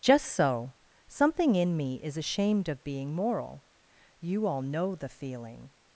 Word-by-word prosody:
Just 270 +2 +7
so! 130 -2 +1 0.3
Something 300 -1 +4
in 175 -2 +2
me 130 -4 -3
is 155 0 -7
ashamed 200 +4 +1
of 145 -5 -5
being 140 0 -6
'moral.' 205 +8 -2 0.6
(You 195 +5 -1
all 135 -8 -2
know 165 +8 -2
the 135 -6 -9
feeling!) 120 - -11
160 Hz, 150 wpm, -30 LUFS, 135-205 Hz, 0.6 s, Just